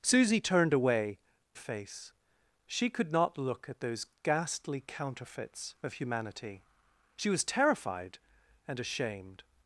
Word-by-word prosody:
Susie 235 -4 +7
turned 175 -5 +5
away 115 -7 +3 0.3
face. 100 -3 -9 0.5
She 245 0 +1
could 225 -9 -2
not 165 -2 +3
look 130 -3 -4
at - - -12
those 115 -4 -3 0.2
ghastly 150 -3 0
counterfeits 130 -4 -8
of - - -6
humanity. 110 -4 -6 0.5
She - - -1
was 185 -5 +3
terrified 160 - +2 0.5
and 135 - -5
ashamed. 95 -6 -4
130 Hz, 120 wpm, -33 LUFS, 110-170 Hz, 0.5 s, Susie